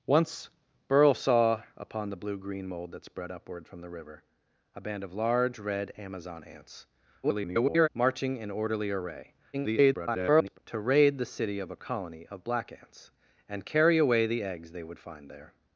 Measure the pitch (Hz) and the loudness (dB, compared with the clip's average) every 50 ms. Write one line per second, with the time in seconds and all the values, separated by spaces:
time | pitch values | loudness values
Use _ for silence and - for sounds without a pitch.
0 | _ - 135 160 165 - - - - - _ _ _ _ _ _ _ _ 135 139 | _ 4 4 4 4 2 -4 -14 -14 -16 _ _ _ _ _ _ _ _ 6 8
1 | 151 147 131 - - 139 123 117 117 113 113 107 - - _ - - _ - 110 | 8 8 6 4 2 4 6 6 6 4 2 0 -4 -18 _ -14 -12 _ -6 -6
2 | 104 101 98 87 101 104 101 98 95 98 98 98 95 92 90 85 87 87 87 87 | -4 -4 -6 -6 -6 -6 -6 -6 -6 -8 -6 -6 -6 -6 -6 -8 -8 -8 -10 -14
3 | - - _ 92 90 87 90 87 _ - 90 87 78 - - 87 87 87 87 85 | -14 -12 _ -10 -8 -8 -8 -10 _ -10 -10 -10 -10 -14 -14 -12 -10 -10 -10 -10
4 | 78 76 76 76 _ _ _ _ _ _ _ _ _ _ _ - 98 107 104 101 | -12 -12 -16 -18 _ _ _ _ _ _ _ _ _ _ _ -10 -8 -8 -6 -6
5 | 98 90 87 104 110 117 120 123 123 127 123 110 101 104 101 101 101 98 - - | -8 -8 -4 -2 0 2 2 2 0 0 -4 -6 -6 -4 -2 -4 -4 -6 -8 -12
6 | 104 95 95 90 80 90 85 80 78 - 78 76 - - - - - _ _ _ | -10 -10 -10 -10 -10 -10 -12 -12 -14 -16 -20 -20 -20 -20 -20 -20 -20 _ _ _
7 | _ _ _ _ - 143 202 104 101 87 90 95 123 139 - 165 165 151 _ 113 | _ _ _ _ -4 -2 -2 -2 -4 -2 0 2 2 4 4 4 4 4 _ 2
8 | 120 131 127 - 135 131 135 120 110 104 98 107 107 107 110 104 107 101 101 95 | 2 2 2 0 -4 -4 -4 -4 -6 -6 -4 -2 -2 -2 0 -2 0 -2 -2 -2
9 | 90 87 78 67 - - _ _ _ _ - 139 143 110 113 135 143 135 135 - | -4 -6 -8 -10 -16 -18 _ _ _ _ -6 -4 -2 0 4 6 6 6 6 2
10 | 85 117 113 110 92 92 151 156 147 147 _ - _ - - 110 104 120 135 147 | -2 -4 -2 0 2 4 4 4 4 2 _ -16 _ -8 -8 -4 0 2 4 6
11 | 147 143 143 131 123 - - - 120 101 101 98 95 82 90 _ - - 127 107 | 6 4 4 0 -6 -6 -4 -4 -4 -2 -2 -4 -6 -8 -10 _ -6 -6 -6 -4
12 | 92 85 82 80 82 - 104 95 _ 117 120 120 107 - 78 - - _ - - | -4 -8 -10 -14 -12 -12 -14 -10 _ -4 -4 -4 -4 -6 -16 -20 -20 _ -20 -20
13 | - - _ _ _ _ _ _ _ - 104 101 - - - 151 156 170 165 160 | -20 -20 _ _ _ _ _ _ _ -8 -8 -8 -8 0 2 4 6 6 6 6
14 | 151 131 120 113 113 110 117 120 101 98 90 82 82 82 82 87 80 80 85 - | 6 6 6 4 4 2 2 -2 -2 -4 -6 -6 -10 -10 -10 -10 -8 -8 -12 -12
15 | - 87 80 73 71 69 71 71 71 - _ _ _ _ _ | -12 -14 -14 -14 -14 -16 -16 -16 -16 -18 _ _ _ _ _